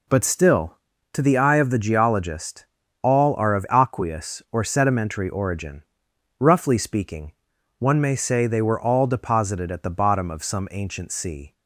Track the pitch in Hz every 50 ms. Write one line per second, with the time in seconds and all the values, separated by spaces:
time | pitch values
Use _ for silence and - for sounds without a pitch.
0 | _ _ 135 131 - - - - 180 180 143 90 78 82 _ _ _ _ _ _
1 | _ _ - - 135 143 135 127 135 143 147 151 147 127 127 117 101 107 110 110
2 | 113 117 113 101 85 87 78 80 - - - - _ _ _ _ _ _ _ _
3 | - 123 135 139 143 147 123 - 107 107 104 98 95 - 117 127 131 - - -
4 | 95 82 80 80 - - - - _ _ - 117 104 - - 143 135 135 127 117
5 | 110 104 - 107 95 92 - 98 101 92 87 78 82 73 71 71 _ _ _ _
6 | _ _ _ _ _ _ _ _ 127 151 175 175 - 143 127 107 - - - 107
7 | 95 - - 78 76 76 _ _ _ _ _ _ _ _ _ _ 117 131 143 151
8 | 143 139 135 131 - - 127 120 120 117 113 113 110 110 113 - - 117 123 131
9 | 135 123 127 117 - - 117 113 107 95 104 87 90 85 90 85 - 92 82 87
10 | 101 104 101 95 90 85 80 78 - - - 98 98 - - 101 101 92 - -
11 | 90 - - - - 92 78 71 71 71 _ _ _